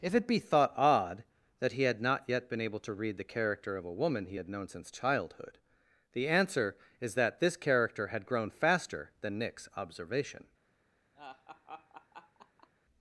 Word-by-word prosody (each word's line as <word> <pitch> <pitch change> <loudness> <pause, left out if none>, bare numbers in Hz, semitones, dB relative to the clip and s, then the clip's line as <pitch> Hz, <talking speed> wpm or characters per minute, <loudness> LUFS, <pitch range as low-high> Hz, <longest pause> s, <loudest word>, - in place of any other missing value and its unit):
If 180 +5 -1
it 240 -2 +4
be 230 -4 +4
thought 150 -5 +4
odd - - +4 0.4
that 130 -1 0
he 135 +3 +1
had 120 -4 +2
not 130 +3 +2
yet 125 0 -1
been 115 -1 -3
able 110 -1 -3
to 110 - -7
read 105 -1 -4
the 100 - -6
character 105 -3 -2
of 95 - -9
a 90 - -8
woman 135 - 0
he 95 +2 -10
had 90 -2 -8
known 100 -2 -7
since - - -14
childhood - - -2 0.5
the 125 +4 -1
answer 165 - +3 0.2
is 120 -5 -5
that - - +2
this 175 0 +3
character 130 -8 +2
had 110 -4 -6
grown 115 -4 -1
faster 160 - +1
than 105 -1 -5
Nick's 115 -6 -6
observation. - - -5
120 Hz, 165 wpm, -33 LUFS, 105-140 Hz, 0.5 s, it